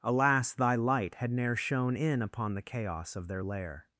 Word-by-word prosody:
Alas, 130 +2 +4
thy 125 -1 +3
light 125 +2 +1
had 125 -1 -4
ne'er 120 -1 0
Shone 125 +1 +1
in 140 -1 +1
upon 105 0 -4
the 100 - -5
chaos 100 -7 -6
of 90 -3 -8
their 95 0 -5
lair! 95 -4 -7
120 Hz, 195 wpm, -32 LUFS, 100-125 Hz, -, Alas